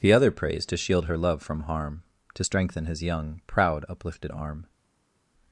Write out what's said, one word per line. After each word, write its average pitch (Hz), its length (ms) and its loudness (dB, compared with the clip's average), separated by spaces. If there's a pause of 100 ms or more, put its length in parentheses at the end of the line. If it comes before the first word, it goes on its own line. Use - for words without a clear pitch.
The 101 120 8
other 123 180 8
prays 78 340 -4
to 90 120 -4
shield 87 280 2
her 82 120 -2
love 82 260 0
from 78 180 -6
harm, 76 400 -6 (320)
To - 100 -6
strengthen 92 460 0
his 80 160 -6
young, 80 460 -4
proud 82 400 2
uplifted - 440 -8
arm. 76 360 -8 (840)